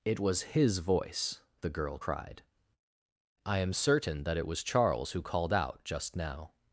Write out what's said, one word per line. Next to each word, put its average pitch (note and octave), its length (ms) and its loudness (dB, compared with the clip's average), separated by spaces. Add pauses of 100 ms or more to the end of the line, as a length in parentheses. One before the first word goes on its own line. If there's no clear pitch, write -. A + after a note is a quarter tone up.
"It G#2+ 160 0
was G2 380 0
his A2+ 220 4
voice," - 600 0 (200)
the F2 80 -4
girl D2+ 300 -4
cried. - 480 -6 (1000)
"I G2 140 2
am F#2 140 2
certain F2+ 500 2
that E2 140 0
it D#2+ 100 0
was E2 160 -4
Charles D#2 480 2
who F2 120 -4
called E2+ 300 0
out E2 300 0
just - 320 -8
now." D#2 380 -6 (200)